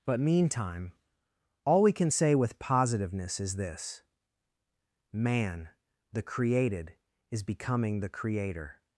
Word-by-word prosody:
But 125 -3 0
meantime, 120 - +1 0.7
all 165 +7 +7
we 210 -1 +7
can 180 -5 +1
say 155 0 +4
with 125 -5 +2
positiveness 100 -9 0
is 95 -1 -4
this: 90 -6 -7 1.1
man, 105 -8 -1 0.4
the - - -4
created, 120 -8 -1 0.4
is 110 -3 -4
becoming 110 +1 -2
the 100 -1 -5
creator. 95 - -5
110 Hz, 115 wpm, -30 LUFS, 95-130 Hz, 1.1 s, all